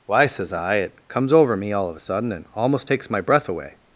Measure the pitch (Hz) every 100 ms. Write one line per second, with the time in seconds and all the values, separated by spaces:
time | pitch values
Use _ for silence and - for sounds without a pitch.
0 | - 110 143 - 87 85 87 104 90 _
1 | _ 123 131 160 139 101 104 101 92 78
2 | - 95 117 90 85 104 123 139 - 135
3 | - 104 - 147 - 85 71 _ _